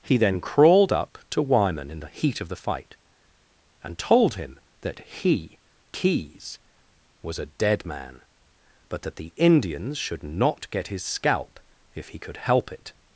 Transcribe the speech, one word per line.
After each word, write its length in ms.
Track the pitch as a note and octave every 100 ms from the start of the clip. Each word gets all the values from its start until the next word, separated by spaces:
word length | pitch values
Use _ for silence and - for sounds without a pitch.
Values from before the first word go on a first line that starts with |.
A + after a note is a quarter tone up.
He 160 | - B2+
then 240 | G#2 F#2
crawled 500 | - - D#3 F#3+ G3
up 260 | D#2+ - - _
to 120 | -
Wyman 500 | C3+ B2 G2 D#2 C#2
in 80 | D#2
the 80 | D2
heat 340 | - - A#2+
of 80 | E2+
the 60 |
fight, 400 | F#2 - D2 - - _ _ _ _ _ _ _ _
and 140 | - E2+
told 380 | - A#3+ G3
him 240 | G2 C#2+ C2 _ _
that 180 | - -
he, 600 | - - F#3 B2 D#2+ - _ _ _
Keyes, 680 | - F#3 D#3 D2+ - - - _ _ _ _ _ _
was 160 | E2 E2
a 80 |
dead 400 | D2 - G#2 G#2+
man, 360 | F2 D2 C2 B1+ _ _ _ _ _ _ _
but 140 | F2
that 120 | D#2+
the 180 | - E2 -
Indians 600 | E3+ D#3+ G2 D2 G#2 D3
should 260 | - D#2+
not 460 | D2+ E2 C3+ - -
get 160 | G2 -
his 160 | F#2+
scalp 560 | - - D3+ F#2+ - - _ _ _
if 160 | - -
he 100 | -
could 180 | - D2+
help 340 | - B2+ -
it. 220 | D2 - _ _